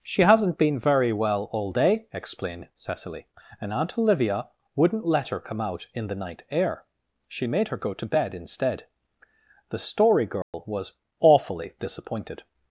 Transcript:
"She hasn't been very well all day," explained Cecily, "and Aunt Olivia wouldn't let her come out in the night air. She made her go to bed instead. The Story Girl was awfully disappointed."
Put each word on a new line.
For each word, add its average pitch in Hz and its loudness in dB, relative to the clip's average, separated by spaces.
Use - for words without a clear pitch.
"She - 0
hasn't 202 6
been 151 2
very 131 2
well 104 0
all 104 -4
day," 170 2
explained 87 -8
Cecily, - -10
"and 101 -6
Aunt 131 -4
Olivia 127 0
wouldn't 175 2
let 156 0
her - -4
come 110 -8
out 98 -6
in 110 -6
the 98 -4
night 92 -10
air. 151 -2
She - -6
made 160 0
her 123 -6
go - -4
to - -8
bed 117 0
instead. 90 -4
The 113 -6
Story 214 2
Girl 95 -8
was 101 -6
awfully 135 4
disappointed." - -8